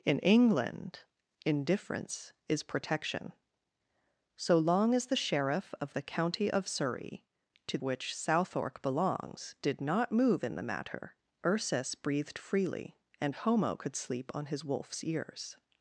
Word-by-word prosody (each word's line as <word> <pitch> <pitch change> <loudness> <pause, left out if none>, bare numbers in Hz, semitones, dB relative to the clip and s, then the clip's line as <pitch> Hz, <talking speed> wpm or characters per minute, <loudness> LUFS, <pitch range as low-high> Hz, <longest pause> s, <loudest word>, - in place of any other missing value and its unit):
In 145 -3 +3
England, 205 -2 +5 0.4
indifference 155 +6 -1 0.2
is - - +1
protection. - - -3 1.0
So 175 - +4
long 185 +9 +5
as 250 0 +2
the 265 +1 +1
sheriff 150 - +1
of 145 0 -6
the 135 - -2
county 170 +7 0
of 195 -1 0
Surrey, 140 -10 -3 0.4
to - - -1
which 130 -1 -3
Southwark 170 +3 0
belongs, 155 +7 -2
did 145 -3 -1
not 200 +13 +1
move 225 - +4
in - - -3
the - - -6
matter, - - -7 0.3
Ursus 175 - +1
breathed 145 0 -3
freely, 195 -5 -2 0.2
and 145 -2 -1
Homo 225 - +2
could 145 -2 -7
sleep 125 -1 -4
on 150 0 -5
his 145 +1 -5
wolf's 140 -3 -4
ears. 160 -2 -5
160 Hz, 135 wpm, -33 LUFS, 140-195 Hz, 1.0 s, England